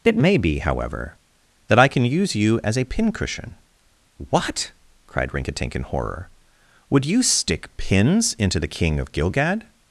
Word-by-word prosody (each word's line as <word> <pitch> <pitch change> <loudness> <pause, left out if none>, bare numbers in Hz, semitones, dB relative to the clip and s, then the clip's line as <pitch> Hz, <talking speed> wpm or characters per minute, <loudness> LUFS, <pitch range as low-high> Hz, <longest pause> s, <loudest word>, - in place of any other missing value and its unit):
It 230 -1 +4
may 195 -2 +5
be, 75 - 0
however, 65 -3 -5 0.5
that 110 - +4
I 125 +2 +10
can 140 -3 +1
use 170 - 0
you 110 +2 +2
as 105 +2 -1
a 130 0 0
pincushion. 220 - -4 0.8
"What!" - - -1 0.3
cried - - -4
Rinkitink 70 -3 -6
in 65 - -4
horror, - - -7 0.6
"would 140 -1 +3
you 215 - +2
stick 255 0 +2
pins 180 - +3
into 100 -4 +1
the - - -3
King 80 -4 -2
of 65 - -7
Gilgad?" 150 - -1
125 Hz, 160 wpm, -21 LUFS, -, 0.8 s, I